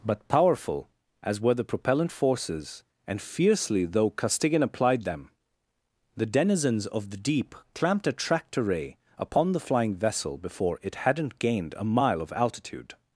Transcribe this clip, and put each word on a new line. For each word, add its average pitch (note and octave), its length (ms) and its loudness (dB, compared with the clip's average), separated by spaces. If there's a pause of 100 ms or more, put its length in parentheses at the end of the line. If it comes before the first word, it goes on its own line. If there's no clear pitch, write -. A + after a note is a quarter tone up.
But G#2+ 240 -4
powerful C#3+ 600 2 (340)
as G#2 160 -2
were A#2 140 4
the A#2+ 100 0
propellant C3+ 480 0
forces F2 720 -2 (240)
and G2+ 140 -6
fiercely D#3+ 640 2
though G#2 240 2
Costigan D3+ 540 0
applied B2 400 2
them, D#2+ 280 -8 (840)
the A2+ 100 0
denizens C3+ 640 2
of G#2 220 -6
the G2 80 -10
deep C3 380 -2 (180)
clamped F#3+ 340 0
a C#3+ 40 2
tractor - 520 -2
ray E2 340 -2 (200)
upon D#3+ 340 0
the F3 80 0
flying A#2 360 0
vessel F#2 420 -2
before F2 440 -4
it - 140 -8
hadn't D3 440 -2
gained G#2+ 380 -2
a G2+ 60 -6
mile A2 380 2
of D#2+ 120 -8
altitude. - 600 -4 (200)